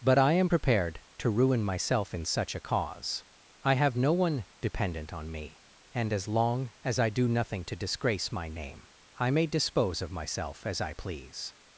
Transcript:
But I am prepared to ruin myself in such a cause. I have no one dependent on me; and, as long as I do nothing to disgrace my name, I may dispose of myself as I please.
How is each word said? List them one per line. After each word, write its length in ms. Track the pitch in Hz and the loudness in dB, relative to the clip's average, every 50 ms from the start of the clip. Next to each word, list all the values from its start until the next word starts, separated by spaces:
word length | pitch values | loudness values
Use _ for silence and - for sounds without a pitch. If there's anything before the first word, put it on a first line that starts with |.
| 117 | 4
But 140 | 131 131 | 6 6
I 140 | 139 131 139 | 6 6 6
am 180 | 165 180 185 | 6 4 4
prepared 540 | 175 180 156 - 139 120 101 87 85 80 - - - - - | 4 2 2 4 4 4 4 4 0 -4 -8 -18 -18 -14 0
to 100 | - 123 | 0 2
ruin 360 | 104 110 131 131 131 117 104 | 4 6 4 6 4 2 2
myself 500 | 101 95 90 - - 131 113 101 - - | 0 0 -2 0 0 0 0 0 -2 -4
in 100 | 85 80 | -6 -4
such 300 | - - 123 98 - - | -2 -2 -2 -2 -2 -4
a 60 | 90 | -8
cause. 640 | - - 123 101 82 76 87 98 - - - - - - - - - - - - - | -4 -2 0 0 0 -2 -8 -10 -8 -8 -8 -8 -10 -14 -20 -20 -20 -20 -20 -4 0
I 100 | 139 135 | 0 2
have 220 | 127 147 143 117 | 4 2 2 2
no 160 | 123 131 143 | 2 2 2
one 320 | 170 180 185 170 151 127 98 - - - | 4 2 2 0 0 -2 -4 -8 -12 -6
dependent 520 | - 104 - - 107 92 82 80 78 80 | -6 -4 -2 0 -2 -2 -2 -4 -6 -8
on 160 | - 80 76 80 | -8 -8 -8 -6
me; 320 | 80 78 78 71 - - - - - - - - | -8 -8 -8 -10 -14 -20 -20 -20 -20 -20 -20 -8
and, 200 | - 123 113 107 | -4 -2 -2 0
as 160 | 107 98 95 107 | -2 -2 -2 0
long 420 | 107 113 117 117 120 127 135 120 - - - | 0 2 2 2 0 -2 -4 -6 -10 -6 -4
as 160 | 135 120 127 | -2 0 2
I 100 | 117 113 | 2 2
do 160 | 101 123 123 | 2 2 2
nothing 380 | 120 117 117 113 - - 95 87 | 2 2 0 0 -2 -4 -6 -6
to 180 | - - 87 | -6 -6 -6
disgrace 480 | 104 92 - - - 123 107 90 - - | -4 -6 -4 -2 0 0 0 0 -4 -4
my 160 | - 90 82 | -4 -6 -6
name, 400 | 80 80 82 73 69 73 80 - - - - - - - - | -6 -8 -8 -10 -10 -12 -16 -20 -20 -20 -20 -20 -20 -6 -2
I 140 | 123 123 | 0 2
may 160 | 139 156 165 151 | 2 2 2 2
dispose 520 | 165 156 - - - 151 120 95 85 - | 0 -2 -2 0 0 2 0 2 0 -4
of 120 | 113 80 | -6 -6
myself 520 | 85 82 76 - - - 82 71 71 - - | -6 -8 -6 -6 -6 -6 -6 -6 -8 -8 -6
as 160 | 110 92 - | -6 -4 -4
I 120 | 101 78 | -4 -6
please. 640 | 78 - - 101 82 71 65 67 - - - - - - - - - | -6 -8 -8 -8 -8 -8 -10 -14 -12 -12 -12 -12 -14 -18 -20 -20 -20